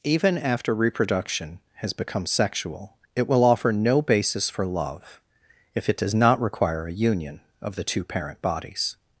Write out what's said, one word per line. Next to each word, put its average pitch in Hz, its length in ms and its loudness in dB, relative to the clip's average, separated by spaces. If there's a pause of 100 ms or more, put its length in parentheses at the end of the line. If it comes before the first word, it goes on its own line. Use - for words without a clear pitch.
Even 165 320 2
after 123 380 0
reproduction 98 840 0 (160)
has - 180 0
become - 320 -4
sexual, 95 720 -2 (180)
it 120 120 0
will 127 160 6
offer 120 280 6
no 113 300 2
basis 104 480 0
for - 160 -4
love 78 560 -6 (540)
if - 120 -2
it - 100 0
does 101 180 -2
not 117 260 6
require 82 460 -2
a 85 40 -8
union 90 500 -2 (200)
of 101 140 -8
the 92 80 -6
two - 200 -4
parent 76 380 -6
bodies. - 540 -6 (240)